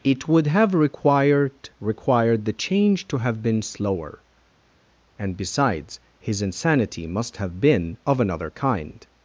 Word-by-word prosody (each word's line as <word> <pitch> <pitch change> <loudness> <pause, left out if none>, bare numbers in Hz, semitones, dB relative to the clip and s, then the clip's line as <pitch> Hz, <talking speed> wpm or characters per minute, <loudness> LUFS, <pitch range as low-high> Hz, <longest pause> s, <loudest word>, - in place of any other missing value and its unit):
It 135 -1 +1
would 160 -1 +4
have 200 +6 +4
required 140 -3 +2
required 115 +1 +1
the 110 - -1
change 200 0 +1
to 140 - -2
have 115 -2 -3
been 110 -2 +1
slower; 95 -8 -5 0.9
and 95 -3 -6
besides, - - -2 0.2
his 105 -2 -4
insanity 100 - 0
must 115 +7 -5
have 95 -3 -7
been 85 - +3
of 140 -2 +2
another 95 -8 -1
kind. 105 - -4
115 Hz, 135 wpm, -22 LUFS, 100-140 Hz, 0.9 s, would